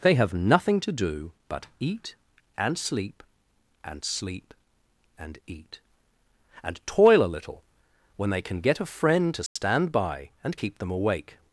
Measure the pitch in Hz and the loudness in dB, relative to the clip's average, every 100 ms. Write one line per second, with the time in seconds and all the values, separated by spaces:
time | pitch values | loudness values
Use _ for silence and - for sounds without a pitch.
0 | 180 139 101 87 92 175 - 202 - 143 | 6 6 4 2 4 4 4 0 -2 -2
1 | 90 76 80 _ _ 71 - _ 135 208 | -2 -4 -10 _ _ -12 -12 _ -6 -6
2 | - - _ _ _ - 107 170 - 117 | -12 -20 _ _ _ -4 -2 -2 -4 -4
3 | 98 - - _ _ _ _ _ - 73 | -6 -12 -20 _ _ _ _ _ -14 -10
4 | - - 95 92 _ - _ _ _ _ | -8 -6 -8 -10 _ -20 _ _ _ _
5 | _ - 78 76 - 78 80 - _ _ | _ -16 -14 -14 -14 -16 -16 -20 _ _
6 | _ _ _ _ _ - 82 87 - - | _ _ _ _ _ -10 -10 -8 -4 6
7 | 220 214 92 78 - - _ _ _ _ | 8 8 4 -2 -10 -16 _ _ _ _
8 | _ - 101 92 - 90 120 156 175 - | _ -4 -2 -2 -4 -2 0 0 -6 -2
9 | 156 170 170 160 - - 98 127 175 123 | 2 2 2 -2 -10 -6 0 0 2 0
10 | 90 69 69 _ 135 - 104 - 92 92 | -2 -6 -14 _ -8 -6 -8 -6 -6 -2
11 | 104 87 - - _ | 0 -2 -6 -20 _